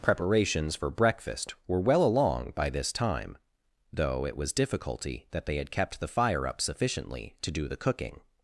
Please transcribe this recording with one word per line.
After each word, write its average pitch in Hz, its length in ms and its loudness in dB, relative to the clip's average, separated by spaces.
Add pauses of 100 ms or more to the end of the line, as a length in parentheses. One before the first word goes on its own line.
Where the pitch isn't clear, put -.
Preparations 90 720 4
for 71 160 -2
breakfast - 640 0 (140)
were 90 120 2
well 135 220 6
along 110 540 2
by 73 140 0
this 67 220 -2
time, 98 440 -4 (560)
though 67 340 0
it 64 100 -4
was 71 180 -4
difficulty - 800 -2
that 80 140 -4
they 73 120 -2
had 69 120 -4
kept - 300 -2
the - 80 -4
fire 90 400 2
up - 140 -6
sufficiently - 800 -4
to - 100 -4
do 76 160 -2
the - 80 -6
cooking. - 460 -4 (220)